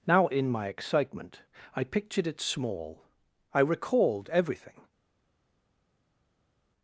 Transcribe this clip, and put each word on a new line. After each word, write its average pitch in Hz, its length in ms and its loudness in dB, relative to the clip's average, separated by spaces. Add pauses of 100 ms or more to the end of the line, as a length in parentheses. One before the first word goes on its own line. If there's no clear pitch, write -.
Now 175 200 6
in 135 220 0
my 110 180 -2
excitement - 760 -4 (320)
I 127 80 -2
pictured 196 440 -2
it 156 140 -6
small. 87 640 -6 (480)
I 143 80 2
recalled 147 720 2
everything. - 560 -2 (2000)